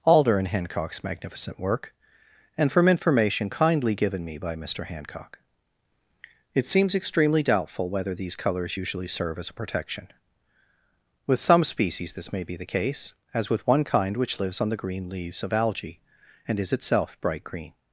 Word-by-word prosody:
Alder 145 -11 +6
and 95 - -2
Hancock's 90 -4 -5
magnificent - - -5
work; - - -3 0.6
and 150 -3 +2
from 175 +3 +5
information 115 - +3
kindly 155 -8 +2
given 95 -4 -2
me 80 -2 -10
by 85 -1 -6
Mister 80 -2 -3
Hancock, - - -13 1.2
it 130 - +2
seems 195 +6 +6
extremely 155 -4 +3
doubtful 100 -7 0
whether 95 0 -4
these 90 +1 -2
colours 90 -1 -3
usually 90 -1 -5
serve 85 -3 0
as - - -2
a - - -19
protection. - - -5 1.2
With 130 -2 +2
some 170 -1 +7
species 90 - +2
this 90 -2 -6
may 95 -3 -5
be 90 - -9
the 90 +1 -11
case, - - +2 0.2
as - - -2
with - - -1
one 135 +5 +5
kind 100 -6 0
which 125 -1 0
lives 95 -2 -2
on 105 - +1
the 110 - -2
green 95 -2 -7
leaves 90 -2 -5
of - - -5
algae, 110 -1 -1 0.5
and 110 -3 -2
is 95 - 0
itself - - +1
bright - - -3
green. 80 -3 -11
100 Hz, 170 wpm, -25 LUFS, 90-135 Hz, 1.2 s, some